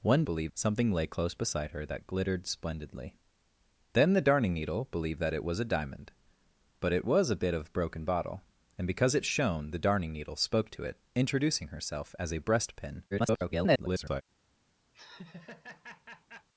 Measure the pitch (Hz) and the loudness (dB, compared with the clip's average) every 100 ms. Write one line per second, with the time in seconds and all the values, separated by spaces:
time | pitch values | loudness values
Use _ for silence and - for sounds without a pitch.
0 | 107 143 139 82 78 - 107 107 120 90 | 4 4 4 0 -2 -2 0 2 2 2
1 | 80 - 85 - - 76 76 73 76 73 | 0 0 -2 -2 -4 -2 -4 -6 -6 -8
2 | - 95 95 92 95 - 82 80 73 64 | -4 -2 0 -2 -4 -6 -6 -6 -8 -10
3 | 65 _ _ _ _ _ _ _ _ 113 | -12 _ _ _ _ _ _ _ _ 4
4 | 156 196 139 143 104 85 78 87 135 87 | 6 6 6 4 4 0 -2 -2 -2 -2
5 | 80 78 80 78 85 87 117 85 71 - | -2 0 0 0 -2 -2 0 0 -2 -10
6 | - _ _ _ _ _ _ _ 87 87 | -16 _ _ _ _ _ _ _ 2 2
7 | - 165 160 101 90 85 76 87 85 80 | 4 2 4 2 2 0 -2 -2 -2 -2
8 | 80 87 - 90 _ _ _ - 90 92 | -2 -2 -2 -8 _ _ _ -6 -4 2
9 | 127 143 - - 127 80 76 82 98 101 | 4 4 0 0 0 0 -4 0 2 2
10 | 80 78 73 76 - 110 - - 69 - | 0 -6 -8 -4 0 0 0 -6 -10 -10
11 | _ 123 131 135 151 - 80 76 - 73 | _ 0 2 2 0 -2 -6 -10 -6 -6
12 | 73 - 85 80 76 113 - - 73 71 | -8 -6 -4 -2 2 2 2 -8 -10 -10
13 | - 98 117 - 90 85 95 - - 92 | -6 -2 0 0 0 0 2 2 2 -4
14 | - 69 _ _ _ _ _ _ _ - | -2 -4 _ _ _ _ _ _ _ -20
15 | - - 180 170 - 190 247 - 240 - | -20 -20 -18 -18 -18 -18 -18 -18 -20 -20
16 | - 214 _ 220 _ | -20 -20 _ -20 _